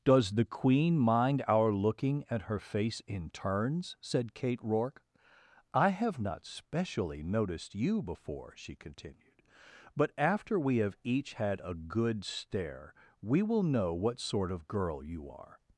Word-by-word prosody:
"Does 130 -7 +7
the 115 +2 +3
queen 145 +9 +4
mind 125 +2 +4
our 110 +1 +6
looking 110 +8 0
at 115 -2 -2
her 105 -2 -3
face 105 +2 -3
in 90 -6 -7
turns?" 120 - -2
said 115 -3 -2
Kate 125 -2 -2
Rourke. 115 - -1 0.7
"I 190 - +6
have 205 - -1
not 100 -2 -5
specially 90 - -4
noticed 90 0 -3
you 200 - +1
before," - - -10
she - - -13
continued, - - -18 0.5
"but 150 0 +3
after 200 +8 +2
we 135 -6 +2
have 100 -4 0
each 135 +4 -1
had 100 -4 -2
a 90 0 -7
good 105 +6 -2
stare - - -6 0.3
we 140 - +3
will 220 -1 +2
know 125 - +2
what 115 +8 -1
sort 95 -5 -1
of 85 -5 -8
girl 90 -9 -3
you 75 -2 -10
are." 70 - -17
115 Hz, 155 wpm, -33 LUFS, 100-140 Hz, 0.7 s, Does